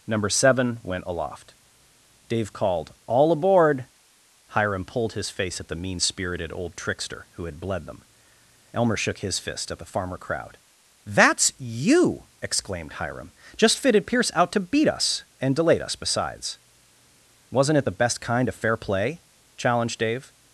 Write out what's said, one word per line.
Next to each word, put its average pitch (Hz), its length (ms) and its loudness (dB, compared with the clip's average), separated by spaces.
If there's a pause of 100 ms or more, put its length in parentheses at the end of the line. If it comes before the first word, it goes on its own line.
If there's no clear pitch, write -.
Number 107 220 0
seven 123 540 2
went 90 220 -4
aloft. 82 480 -8 (720)
Dave 113 260 -2
called 87 400 -2 (120)
"all 143 260 4
aboard!" 156 540 4 (640)
Hiram 101 340 0
pulled 113 300 -4
his 101 160 -6
face 92 300 -6
at 95 80 -12
the 90 80 -6
mean 90 240 -6
spirited 87 520 -4
old 85 240 -8
trickster - 560 -8
who - 140 -10
had 80 140 -10
bled 90 260 -6
them. - 180 -16 (720)
Elmer 113 240 0
shook - 220 -4
his 95 200 -4
fist - 300 -8
at 82 100 -10
the 85 60 -14
farmer 90 320 -6
crowd. - 400 -10 (480)
"That's 220 520 4
you!" 127 680 2 (140)
exclaimed - 520 -6
Hiram. 69 380 -8 (240)
"Just - 220 4
fitted 214 300 2
Pierce 240 260 0
out 175 200 4
to 214 60 2
beat 277 280 2
us, - 360 -2 (160)
and 131 160 2
delayed 151 260 4
us, - 140 -6
besides." - 640 -6 (920)
"Wasn't 139 260 4
it 131 80 2
the 110 80 0
best 120 300 0
kind 120 260 0
of 107 80 -6
fair 113 200 0
play?" 110 460 -2 (360)
challenged 120 420 0
Dave. 117 320 -4 (220)